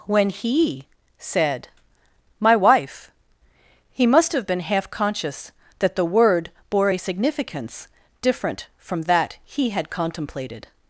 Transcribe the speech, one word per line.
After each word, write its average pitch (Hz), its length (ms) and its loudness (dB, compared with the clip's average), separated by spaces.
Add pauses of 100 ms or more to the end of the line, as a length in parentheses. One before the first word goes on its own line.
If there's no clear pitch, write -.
When 202 240 2
he 226 580 -2 (320)
said, 143 480 -2 (720)
'My 226 160 4
wife,' 196 560 2 (800)
he 247 140 2
must 294 260 4
have 240 140 -2
been 180 140 -2
half 190 280 -2
conscious - 640 -4 (280)
that 185 160 0
the 180 100 2
word 180 460 2 (180)
bore 196 200 2
a 190 100 0
significance 185 920 -6 (340)
different - 460 -2 (100)
from 165 260 -6
that 170 420 0
he 254 240 -4
had 196 200 -6
contemplated. 139 800 -8 (220)